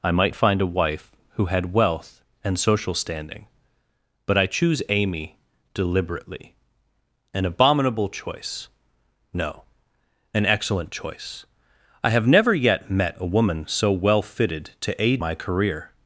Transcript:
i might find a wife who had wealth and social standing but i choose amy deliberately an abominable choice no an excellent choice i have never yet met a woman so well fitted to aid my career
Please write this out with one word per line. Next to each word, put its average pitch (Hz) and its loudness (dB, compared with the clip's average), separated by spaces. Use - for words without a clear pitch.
i 85 2
might 90 2
find 98 2
a 90 -2
wife 80 -2
who 104 0
had 90 -2
wealth 92 -2
and 95 -2
social 107 0
standing 78 -8
but 98 2
i 95 4
choose 160 0
amy 95 -2
deliberately 87 -4
an 95 0
abominable 123 2
choice - -12
no 82 -6
an 104 2
excellent 98 0
choice - -14
i - 2
have 113 4
never 214 6
yet 120 2
met 95 0
a 92 -4
woman 87 0
so - 0
well 98 2
fitted 82 -4
to - -6
aid 120 0
my 82 -4
career 90 -2